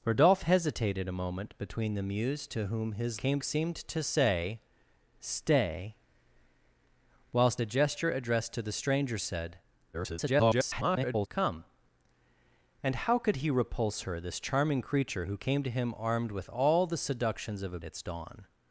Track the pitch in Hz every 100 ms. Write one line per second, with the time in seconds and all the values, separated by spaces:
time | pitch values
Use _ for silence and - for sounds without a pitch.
0 | - 110 160 190 160 185 165 - 110 95
1 | 92 92 92 90 104 - 101 - 110 101
2 | 98 101 120 147 - 117 101 113 110 104
3 | 120 113 131 143 - 151 165 165 - 160
4 | 147 - 123 87 87 113 _ _ _ _
5 | _ _ - - - 143 92 80 98 -
6 | _ _ _ _ _ _ _ _ _ _
7 | _ _ _ 123 123 - 113 123 143 -
8 | 165 131 120 117 - - 107 - - 139
9 | 135 107 - 87 85 - _ _ _ -
10 | - 82 131 135 113 113 - - 240 -
11 | 123 117 101 - 175 82 - _ _ _
12 | _ _ _ _ _ _ _ _ 135 -
13 | - 240 220 143 151 127 113 - 110 -
14 | - 85 87 - - 135 151 135 - 139
15 | 131 - 87 101 - 143 135 120 120 98
16 | 113 117 117 101 - 120 143 165 180 165
17 | - 123 117 107 - 104 95 87 82 -
18 | - 85 80 - - _ _